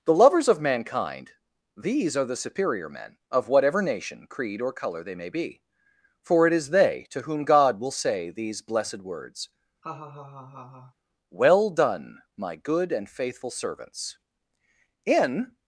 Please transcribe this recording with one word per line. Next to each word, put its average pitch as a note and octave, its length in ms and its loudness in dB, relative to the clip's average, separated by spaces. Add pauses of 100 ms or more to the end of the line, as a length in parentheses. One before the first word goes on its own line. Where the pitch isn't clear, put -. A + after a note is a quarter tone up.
The D#3+ 100 4
lovers C#4+ 320 8
of F#3 120 4
mankind, A2+ 720 -4 (440)
these G#3 400 -2
are C#4 80 0
the B2+ 100 -6
superior A#2+ 540 -4
men, A#1+ 300 -16 (100)
of B2+ 200 0
whatever C#3 340 4
nation, G#2+ 440 -6
creed, G#2 320 -6
or B2 140 -4
colour F2 300 -8
they F#2+ 100 -10
may F2 160 -10
be. D#3 320 -8 (640)
For E3 240 6
it E3 60 4
is D3+ 180 -2
they B2+ 400 2
to C#3 100 -8
whom D3+ 240 -6
God C#3 340 6
will B2+ 120 -6
say F#2+ 400 -4
these G#2+ 320 -8
Blessed G#2+ 400 -4
Words," D#2 460 -12 (1800)
Well F3+ 420 4
done, F#2+ 480 -2 (180)
My F2+ 180 -8
good E3 380 -4
and G#2 160 -6
faithful B2+ 420 -8
servants." - 680 -10 (880)
In A3 520 0 (100)